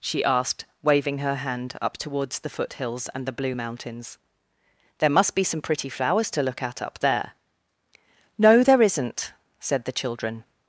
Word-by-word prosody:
she - - -1
asked, 130 0 +1 0.2
waving 145 -1 +2
her 140 0 -1
hand 125 -2 -5
up - - -3
towards 140 -3 -4
the 155 - -7
foothills 125 -3 -5
and 130 0 -7
the 130 - -5
blue 130 -1 -3
mountains. 120 0 -8 0.8
"There 150 - +4
must 195 +7 +4
be 190 - +3
some 160 -4 -1
pretty 145 -4 -2
flowers 175 - 0
to 145 - 0
look 130 0 -4
at 120 -2 -6
up - - -8
there?" - - +1 1.0
"No, 220 +3 +9
there 265 -2 +7
isn't," 145 - +1 0.3
said 135 -4 -1
the 130 - -3
children. 115 -3 -5
135 Hz, 170 wpm, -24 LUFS, 125-150 Hz, 1.0 s, No